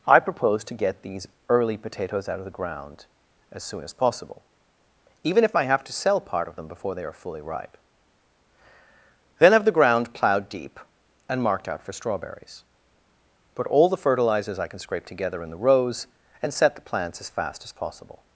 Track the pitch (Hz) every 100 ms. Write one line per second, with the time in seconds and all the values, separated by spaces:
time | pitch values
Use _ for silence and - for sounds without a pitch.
0 | - 147 180 170 117 107 - 117 95 98
1 | 101 95 - _ - 123 117 104 113 -
2 | 95 101 95 92 95 - 90 76 71 76
3 | - _ _ _ _ 101 - 98 73 -
4 | 123 - - - _ _ _ _ _ _
5 | _ _ 156 190 220 175 131 135 - -
6 | 190 202 - 87 82 80 80 87 98 90
7 | 78 - 90 80 76 76 50 _ _ _
8 | _ _ _ _ _ _ - - _ _
9 | _ _ _ _ 170 220 208 165 131 117
10 | 120 - 110 101 101 95 69 - - _
11 | _ _ - 131 113 95 - 76 - 95
12 | 117 98 - - - - _ _ _ _
13 | _ _ _ _ _ - - 135 180 185
14 | 143 127 117 107 101 95 85 95 - 90
15 | - 92 92 87 82 82 123 131 123 117
16 | - _ _ _ 147 - 120 - - 104
17 | 87 - - - 80 - - - 82 -
18 | - - _